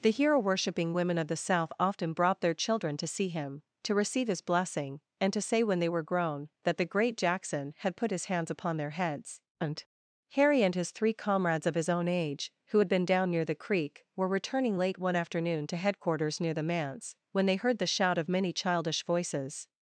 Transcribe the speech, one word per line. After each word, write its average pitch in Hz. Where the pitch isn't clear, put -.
The 320
hero 294
worshipping 190
women 175
of 156
the 165
South 170
often 180
brought 180
their 165
children 165
to 165
see 196
him, 147
to 214
receive 226
his 175
blessing, 160
and 196
to 208
say 226
when 196
they 170
were 170
grown 160
that 170
the 180
great 233
Jackson 170
had 185
put 233
his 185
hands 175
upon 165
their 147
heads. 156
and 156
Harry 277
and 185
his 175
three 220
comrades 185
of 160
his 165
own 175
age, 165
who 208
had 208
been 180
down 185
near 165
the 156
creek, 165
were 190
returning 196
late 185
one 180
afternoon 170
to 185
headquarters 165
near 165
the 160
manse, 160
when 196
they 190
heard 240
the 180
shout 180
of 160
many 180
childish 170
voices. 160